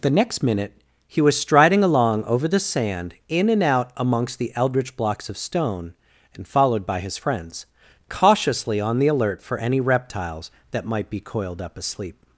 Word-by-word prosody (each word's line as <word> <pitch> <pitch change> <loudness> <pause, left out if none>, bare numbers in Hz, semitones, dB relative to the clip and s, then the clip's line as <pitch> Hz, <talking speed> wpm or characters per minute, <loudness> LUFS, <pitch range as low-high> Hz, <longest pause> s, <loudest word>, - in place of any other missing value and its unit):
The 140 - +2
next 220 - +2
minute 105 -6 -1 0.3
he 160 - -1
was 145 -1 +5
striding 155 +7 +6
along 120 - +3
over 120 +8 0
the 200 +4 +2
sand 105 - -3 0.2
in 180 +7 +2
and 220 -3 +3
out 130 -6 +2
amongst 125 0 -1
the 120 -2 -4
eldritch 130 +1 -1
blocks 105 -3 -3
of 100 - -10
stone, 100 - -4 0.4
and - - -14
followed 120 -9 +2
by 95 -2 -3
his 95 -1 -7
friends, 85 0 -6 0.4
cautiously 190 - +3
on 115 +4 -1
the 140 +2 +4
alert 110 - 0
for - - -5
any 125 +4 0
reptiles 120 -11 -2 0.2
that - - -5
might 110 -2 -5
be 105 - -5
coiled 95 -4 -7
up - - -11
asleep. - - -8
125 Hz, 180 wpm, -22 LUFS, 105-145 Hz, 0.4 s, striding